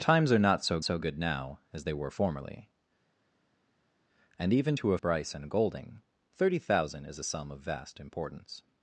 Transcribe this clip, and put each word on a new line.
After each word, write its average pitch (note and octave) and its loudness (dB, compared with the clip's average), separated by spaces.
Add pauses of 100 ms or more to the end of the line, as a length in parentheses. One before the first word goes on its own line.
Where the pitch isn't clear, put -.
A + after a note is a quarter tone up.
Times D#3+ 6
are A2+ 8
not G2+ 4
so E2 0
so F2 -2
good D#2 -2
now C#2+ -4 (120)
as D2 -10
they D#2 -2
were C#2+ -4
formerly, E2+ -4 (1700)
and F2+ 2
even C#3 4
to G#2 2
a F2 2
Bryce E2 -2
and D2 -10
Golding G2+ -2 (320)
thirty F#3 2
thousand D#2 0
is D2 -12
a D2 -10
sum D2 -8
of C#2+ -12
vast C#2+ -8
importance." D2 -10 (200)